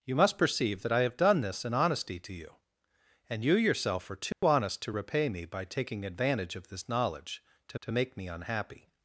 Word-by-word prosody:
You 130 - -4
must 200 +5 +5
perceive 110 - +2
that 115 - -4
I 120 +2 +5
have 125 -1 0
done 190 -1 +6
this 95 -5 -4
in 120 -1 -4
honesty 130 - +1
to 95 - -12
you; 85 -3 -14 0.7
and 115 -1 -4
you 155 +8 +6
yourself 110 - +1
are - - -7
too - - -1
honest - - +3
to - - -5
repay 125 +8 -1
me 85 -6 -6
by 95 +3 -7
taking 110 -1 -5
advantage 95 -1 -1
of 95 -1 -13
this 95 -2 -9
knowledge 120 -1 -2 0.2
to - - -9
to 115 - -8
make 125 +2 -1
me 95 -2 -8
unhappy." 85 -1 -6
115 Hz, 210 wpm, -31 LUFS, 95-130 Hz, 0.7 s, done